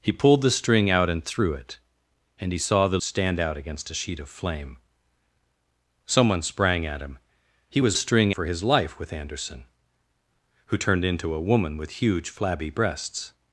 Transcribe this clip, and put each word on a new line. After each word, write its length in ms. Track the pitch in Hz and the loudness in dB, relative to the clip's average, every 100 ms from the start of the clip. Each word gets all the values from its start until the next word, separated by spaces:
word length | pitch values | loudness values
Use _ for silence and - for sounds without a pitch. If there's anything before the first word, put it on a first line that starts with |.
He 100 | - | -2
pulled 300 | - 143 143 | 4 6 6
the 80 | 131 | 4
string 400 | - - 113 101 | 0 2 4 4
out 220 | 92 87 | 4 4
and 120 | 85 | 0
threw 300 | - - 92 | -4 -2 -2
it, 240 | 69 - - _ _ _ _ _ _ | -2 -10 -20 _ _ _ _ _ _
and 120 | 92 | -6
he 60 | 90 | -4
saw 300 | - 101 98 | 2 2 4
the 100 | 92 | 0
stand 400 | - - 92 85 | -2 -2 -2 0
out 160 | 80 73 | -2 -4
against 340 | 73 73 - | -10 -12 -10
a 40 | |
sheet 260 | 78 - 82 | -10 -8 -10
of 80 | 71 | -12
flame. 500 | - 92 78 69 62 _ _ _ _ _ _ _ _ _ _ _ _ - | -8 -6 -6 -10 -16 _ _ _ _ _ _ _ _ _ _ _ _ 0
Someone 360 | - 120 90 | 2 4 2
sprang 440 | 80 - 95 90 80 | -4 0 0 2 -4
at 160 | 73 | -8
him. 160 | 73 65 _ _ _ _ _ | -12 -14 _ _ _ _ _
He 100 | 139 | 0
was 200 | 123 | 0
string 400 | 92 - 113 104 | 0 2 4 4
for 160 | 92 | 0
his 180 | 85 85 | -4 -2
life 340 | 107 139 78 - | 2 0 0 -8
with 140 | 80 | -10
Anderson, 540 | 80 71 73 - 64 62 _ _ _ _ _ _ _ _ _ _ | -10 -10 -10 -12 -14 -20 _ _ _ _ _ _ _ _ _ _
who 100 | 104 | -2
turned 260 | - 92 | 2 2
into 300 | 90 87 82 | 0 -2 -4
a 80 | 80 | -4
woman 340 | 87 117 82 | 2 2 2
with 140 | 76 78 | -6 -10
huge 400 | - 117 90 - | -2 0 0 -4
flabby 400 | - 98 82 78 | -4 -4 -2 -6
breasts. 640 | - 107 71 - - - _ _ | -2 -2 -4 -10 -12 -14 _ _